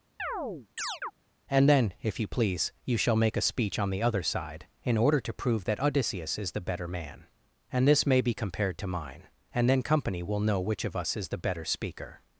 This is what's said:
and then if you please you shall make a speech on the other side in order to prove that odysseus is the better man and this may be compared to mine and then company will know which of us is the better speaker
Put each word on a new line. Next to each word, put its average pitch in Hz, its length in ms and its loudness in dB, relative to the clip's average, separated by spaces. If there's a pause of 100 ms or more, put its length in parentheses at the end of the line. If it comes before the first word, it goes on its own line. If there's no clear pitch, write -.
(1500)
and 139 200 6
then 127 320 4
if - 180 -2
you 110 80 0
please 101 440 0 (120)
you 120 140 0
shall 113 180 2
make 110 220 4
a 110 40 2
speech - 380 -2
on 101 100 0
the 95 140 -2
other 104 200 0
side 78 420 -6 (180)
in 117 140 2
order 135 240 4
to - 120 -6
prove 113 320 -2
that 107 140 0
odysseus 127 580 -2
is 101 140 -4
the 104 100 -4
better 87 260 -4
man 85 380 -8 (460)
and 131 160 4
this 147 180 4
may 131 160 4
be 117 120 0
compared 98 460 -2
to 98 80 -2
mine 78 360 -6 (300)
and 120 160 4
then 131 120 4
company 101 420 0
will 104 160 0
know 104 200 2
which 98 240 -2
of 95 120 -4
us 87 200 -2
is 98 120 -6
the 104 100 -4
better 87 260 -4
speaker - 580 -6 (180)